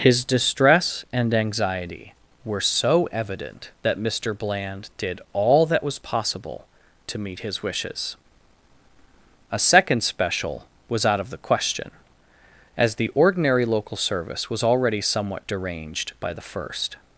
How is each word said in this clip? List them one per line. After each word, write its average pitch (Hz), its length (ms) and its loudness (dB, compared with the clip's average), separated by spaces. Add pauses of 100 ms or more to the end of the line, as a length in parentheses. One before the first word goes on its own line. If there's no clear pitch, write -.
His 123 240 6
distress 135 880 4
and 120 180 2
anxiety 104 840 -2 (280)
were 107 160 -4
so 151 540 2
evident 98 560 -8 (140)
that 104 160 0
Mister 110 340 -2
Bland 98 640 -6
did 90 220 -4 (140)
all 127 320 6
that 156 180 2
was 143 160 -6
possible - 680 -4 (400)
to - 120 -8
meet 98 220 -6
his 101 220 -6
wishes. - 520 -6 (1400)
A 98 80 -2
second 156 460 4
special 85 640 -4 (220)
was 117 160 0
out 104 140 4
of 101 120 -6
the 87 60 -10
question, - 540 -2 (840)
as 117 180 2
the 113 180 -2
ordinary 147 520 4
local 110 320 -2
service - 520 -4
was 113 140 -4
already 117 380 2
somewhat 101 480 -4
deranged 85 720 -6
by 87 120 -4
the - 140 -12
first. - 480 -8 (220)